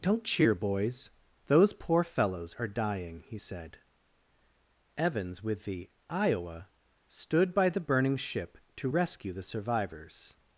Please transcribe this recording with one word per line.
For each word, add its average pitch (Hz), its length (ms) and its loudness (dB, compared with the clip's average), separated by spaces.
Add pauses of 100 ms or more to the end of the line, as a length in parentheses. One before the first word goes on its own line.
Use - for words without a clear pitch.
"Don't 214 220 2
cheer, 117 320 4
boys. 101 560 -2 (380)
Those 175 260 6
poor 170 300 2
fellows 92 540 -2
are 117 100 -4
dying," 98 600 -4
he 110 100 -10
said. 87 440 -10 (1160)
Evans, 101 460 -2
with 107 220 -2
the 92 260 -6 (200)
"Iowa," 98 580 -2 (400)
stood 175 460 0
by 185 140 4
the 180 120 0
burning 135 360 2
ship - 420 -6 (180)
to 131 120 -2
rescue 143 460 -2
the 90 100 -6
survivors. 101 920 -4 (220)